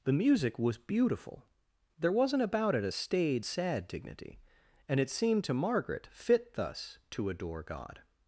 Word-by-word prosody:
The 130 - +2
music 220 - +4
was 120 -2 0
beautiful. 220 - -1 0.5
There 170 0 +2
wasn't 265 +5 +3
about 220 -2 +2
it 105 - 0
a 95 - -2
staid, 145 - 0
sad 165 - -2
dignity; - - -12 0.5
and 135 0 +3
it 135 - 0
seemed 225 -3 +2
to 135 - -1
Margaret 145 - -1
fit 475 0 +2
thus 410 -1 -6
to 105 -5 -3
adore 85 -3 -7
God. - - -11
175 Hz, 160 wpm, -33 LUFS, -, 0.5 s, music